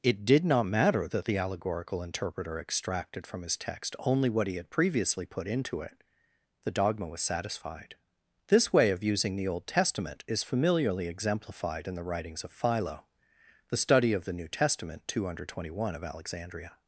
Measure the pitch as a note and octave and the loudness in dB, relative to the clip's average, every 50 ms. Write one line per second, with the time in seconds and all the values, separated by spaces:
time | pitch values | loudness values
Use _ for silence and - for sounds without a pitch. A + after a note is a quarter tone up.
0 | - B2+ A2 G2 G#2 G#2+ C3+ D#3 F3 F3 C#3+ B2 A2 F#2 G#2 G#2+ C#3 G3+ E3 G#2+ | 4 2 2 2 6 6 8 8 8 6 4 4 4 4 4 4 4 4 4 2
1 | E2 D#2+ - G2+ - - G#2 G2 F#2 F#2+ F#2+ F2 - F#2+ E2+ E2+ E2+ - G2 F2 | 0 0 -2 -2 0 2 0 0 0 -2 -4 -4 -2 -2 -2 -2 -4 -4 -4 -4
2 | F2 F2 - - G2+ F2 - - E2+ E2 E2 D#2+ D2+ - - - - - F#2 F2+ | -4 -6 -4 -4 -4 -4 -4 -6 -6 -6 -6 -6 -6 -4 -6 -4 -2 -2 -4 -4
3 | F2 _ - G2 - - - F#2 F2 E2+ - - - - D#2+ - - - - - | -4 _ -10 -12 -10 -8 -10 -8 -4 -4 -6 -4 -4 -8 -8 -6 -8 -10 -10 -2
4 | - B2 C3 C3+ C3+ B2 G#2+ A2 G#2 G2 F2+ F2+ E2 _ - - E3 F#3+ D#3+ B2 | 0 2 2 4 2 2 2 0 0 0 -2 -6 -8 _ 0 2 2 2 2 0
5 | F#2 - - F#2 F2+ - - G2 E2+ F#2+ A2 C3 C3 - - D#2 D2 - - _ | 0 0 -2 -4 -6 -6 -8 -6 -4 -2 -2 -2 -2 -4 -4 -6 -6 -8 -12 _
6 | _ _ _ _ _ _ _ _ _ _ _ _ _ - F#2 - G2 G#2 A2 A2 | _ _ _ _ _ _ _ _ _ _ _ _ _ -4 0 2 2 2 2 0
7 | F#2+ D#2 E2 E2 - - F2+ E2+ F2+ - - - - D#2+ D#2+ C#2+ - - - _ | -6 -8 -6 -6 -4 -2 -2 -4 -4 -6 -8 -8 -8 -10 -10 -10 -14 -18 -20 _
8 | _ _ _ _ _ _ _ _ _ - F#3+ A#3 A#3 - - D#3+ B2 G#2 F#2+ F2 | _ _ _ _ _ _ _ _ _ 4 6 6 6 6 6 6 8 6 4 2
9 | G#2 G#2+ G#2 G2+ - G#2 F#2+ G2 F#2+ F#2+ F2 F2 - - - F3 F#3+ - - - | 2 0 2 2 0 -2 -2 0 -2 -2 -2 -4 -6 0 0 2 2 2 -2 -2
10 | F2+ D2 C#2+ _ - - A2+ G#2+ - - - B2 C#3+ F3 F3+ E3 D3 G#2+ F#2 F#2+ | -4 -4 -8 _ -6 -6 -4 -4 -2 -2 0 2 2 4 2 2 2 0 0 0
11 | F2+ E2+ E2+ G2 A2 G#2+ G#2 G#2+ - - - - - E2+ D#2 D#2+ D#2+ F#2+ F#2 F2 | -2 -4 -4 -2 0 0 0 0 -4 -10 -8 -6 -6 -4 -4 -6 -6 -6 -6 -6
12 | E2+ F2+ E2+ E2+ E2 E2+ D#2+ - - F2+ - - - A#2+ A#2 A2+ F#2+ D#2 D2 - | -4 -4 -4 -4 -4 -8 -10 -10 -10 -12 -6 0 0 2 2 2 0 -2 -6 -8
13 | - _ _ _ _ _ _ _ _ - _ _ _ _ - B2 - - C#3 C3 | -14 _ _ _ _ _ _ _ _ -20 _ _ _ _ -4 -4 4 6 6 6
14 | A#2+ A#2 G#2+ F#2 E2+ - F2 F2 E2+ D#2+ - - D3 D3 - - - E2 D#2 - | 8 6 2 2 0 -4 -6 -6 -6 -8 0 0 2 2 2 -2 -4 -8 -8 -8
15 | _ - - A#2 G2 F2+ F2 - D#2 - - - E2 D#2+ D#2+ F#2+ A2+ G#2 E2+ - | _ -4 -2 -2 -2 -2 -4 -8 -10 -10 -8 -8 -8 -8 -4 -4 -4 -4 -4 -6
16 | E2 D#2+ D2 D#2+ E2 - - F2 E2+ F2+ F2 E2 E2 E2 - _ _ | -8 -8 -8 -10 -10 -10 -10 -10 -10 -10 -12 -12 -12 -14 -18 _ _